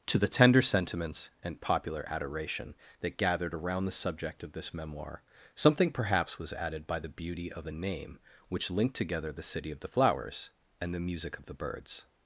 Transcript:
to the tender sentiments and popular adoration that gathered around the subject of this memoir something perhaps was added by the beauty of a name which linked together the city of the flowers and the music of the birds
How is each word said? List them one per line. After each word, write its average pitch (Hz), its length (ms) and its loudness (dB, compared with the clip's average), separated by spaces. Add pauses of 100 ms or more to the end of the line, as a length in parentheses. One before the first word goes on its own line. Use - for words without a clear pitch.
to - 100 2
the 101 100 4
tender 127 340 8
sentiments 85 680 0 (120)
and 80 180 -8
popular 80 460 0
adoration 78 680 -6 (240)
that 85 180 -4
gathered 87 360 2
around 90 320 -2
the 95 60 0
subject 80 520 -2
of 78 100 -10
this - 200 -4
memoir 73 500 -10 (320)
something 156 360 6
perhaps 98 460 2
was - 160 -6
added 80 320 -4
by 82 140 -2
the 78 100 -8
beauty 85 420 -6
of 80 140 -10
a 80 60 -6
name 85 500 -6 (280)
which - 220 -2
linked 107 260 2
together 80 360 -2
the 71 100 -8
city 78 300 -2
of 71 80 -10
the - 80 -10
flowers - 640 0 (300)
and 87 140 -4
the 87 60 -4
music 87 380 -4
of - 80 -20
the - 80 -12
birds - 520 -6 (180)